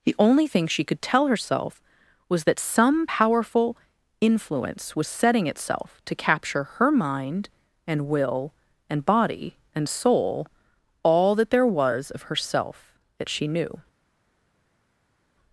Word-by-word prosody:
The - - +2
only 255 +10 +6
thing 195 - 0
she 160 - 0
could 150 - -5
tell 265 +3 +3
herself 235 -6 -2 0.5
was 175 -3 -1
that - - +2
some 280 +9 +3
powerful 230 0 +2 0.4
Influence 210 - -1
was 155 0 -2
setting 235 -6 +2
itself 140 - -6
to - - -6
capture 140 - 0
her 245 - +1
mind 160 - -1 0.4
and 150 -3 -3
will 140 -1 -2 0.3
and 150 -1 -4
body 215 +3 +1 0.2
and 150 -2 -3
soul - - +1 0.6
all 175 +5 +5
that 225 -1 +1
there 250 0 +4
was 140 - 0
of - - -12
herself - - -4 0.2
that - - -8
she 145 - -2
knew. 160 +1 -4
195 Hz, 130 wpm, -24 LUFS, 150-235 Hz, 0.6 s, only